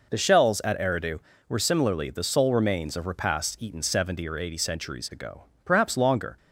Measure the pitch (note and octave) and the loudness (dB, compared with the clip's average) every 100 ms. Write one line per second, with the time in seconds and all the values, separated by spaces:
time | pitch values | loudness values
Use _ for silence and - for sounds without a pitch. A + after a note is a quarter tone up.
0 | _ A#2 - F#3 A#2+ G#2 G#2+ G#2 F#2+ F2 | _ -4 6 6 6 2 -2 -2 0 0
1 | E2 D#2 _ _ _ A#2 - E3+ B2 E2+ | -2 -6 _ _ _ -2 0 2 2 0
2 | C#2 F2 F2 D3 C3+ A#2+ G#2+ F#2 D#2 E2+ | -4 -4 0 2 4 4 2 0 -4 -6
3 | F2 F2+ G2+ D#2 - - A2+ E2 - G#2+ | -6 -4 -2 -2 -4 -8 -10 -6 -2 0
4 | F#2 F2 E2 D#2 F2 E2 - E2 - B1+ | 0 -4 -6 -6 -6 -6 -6 -6 -8 -10
5 | - - A1 - - _ - F#3 A3+ C3 | -10 -12 -14 -14 -20 _ 0 2 2 2
6 | B2+ B2+ - - _ | 2 2 -2 -12 _